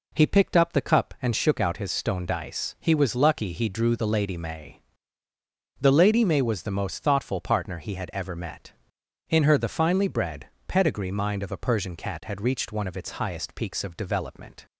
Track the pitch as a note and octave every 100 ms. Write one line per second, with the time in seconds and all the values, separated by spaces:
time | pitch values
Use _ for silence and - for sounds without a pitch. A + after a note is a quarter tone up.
0 | _ - D3+ G3 F#3+ F3 E3 - - D3
1 | - - B2 A2+ - - F#2 - G2 -
2 | - F#2 F2+ F2 D#2 - - - - D3+
3 | C3 B2 D3 - G2 E2 A2+ G2 A#2 A#2
4 | G#2+ G#2+ G2 F2 E2 D#2+ D2 - _ _
5 | _ _ _ _ _ _ _ _ C3+ C#3
6 | G3 A3 G#3 D3 A#2+ G2+ - G2 G2 -
7 | - C#3 - F#2 - G#2+ F2 F2 G#2 F#2
8 | F2+ G2 F2+ E2+ E2+ - - _ _ _
9 | _ _ _ D#3+ D3 C#3+ G#2+ - E3 F#3+
10 | G3 A#2 E2+ D2 - _ - F#3+ E3+ G#2
11 | F#2 G2+ G#2 G2+ F#2+ F#2+ - A2 F#2 E2
12 | G#2+ E2+ - G2+ A2+ C3 - G#2+ G2 F2+
13 | - - G#2+ E2+ - - G#2+ - F#2+ E2+
14 | F#2 G2+ D2+ - - - -